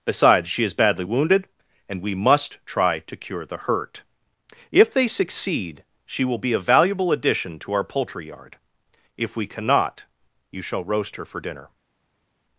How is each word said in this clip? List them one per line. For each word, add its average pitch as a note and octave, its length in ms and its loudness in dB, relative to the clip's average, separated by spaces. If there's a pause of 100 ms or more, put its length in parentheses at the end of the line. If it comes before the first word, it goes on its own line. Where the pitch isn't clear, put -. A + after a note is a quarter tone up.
Besides, G#2+ 440 4
she - 140 -2
is G2+ 100 -2
badly G2 320 2
wounded, D#3 440 0 (420)
and F#2+ 120 -6
we G2 140 -4
must B2 500 2
try E2+ 360 0
to - 160 -14
cure E2+ 280 -10
the F2 120 -8
hurt. - 460 -4 (680)
If G3+ 220 6
they C4 140 2
succeed, B2+ 760 -4 (220)
she - 200 -4
will B2 140 -2
be A#2+ 140 -2
a G#2+ 60 2
valuable F3 520 4
addition A#2+ 500 -2
to G2+ 120 -6
our G2+ 100 2
poultry F2+ 460 -6
yard; C#2 280 -18 (600)
if A2+ 180 -6
we G#2+ 120 -2
cannot, A2 580 0 (460)
you F#2 100 -10
shall F#2 240 -6
roast G#2 320 -2
her E2 80 -10
for F2+ 160 -10
dinner." D#2 320 -10 (880)